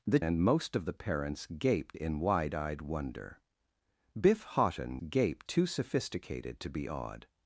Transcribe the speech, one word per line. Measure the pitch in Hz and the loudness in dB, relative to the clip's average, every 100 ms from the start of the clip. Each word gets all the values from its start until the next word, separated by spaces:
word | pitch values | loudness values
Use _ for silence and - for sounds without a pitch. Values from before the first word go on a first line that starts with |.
| - | 4
The | 143 | 4
and | 82 85 | 4 4
most | 95 156 - | 4 4 0
of | 107 80 | -4 -4
the | |
parents | 80 - 76 71 73 - | -6 -2 -2 -2 -6 -8
gaped | 80 131 95 - | -2 2 2 -2
in | - 82 76 | -6 -4 0
wide | 87 92 76 | 2 2 0
eyed | 78 76 76 | -2 -4 -4
wonder. | 76 78 69 57 50 - _ _ _ _ _ _ _ 110 | -4 -4 -4 -8 -14 -16 _ _ _ _ _ _ _ 2
Biff | 180 214 | 4 4
Hawton | - - 107 - 62 64 | 0 2 2 2 -4 -6
gaped | 78 131 104 - | 0 2 2 0
too | - - 175 | -2 2 2
sophisticated | - - 139 - 90 - 64 62 60 | 0 -2 -2 -2 -8 -6 -8 -6 -8
to | 78 | -6
be | 71 65 | -4 -4
awed. | 71 57 55 - _ | -4 -6 -10 -16 _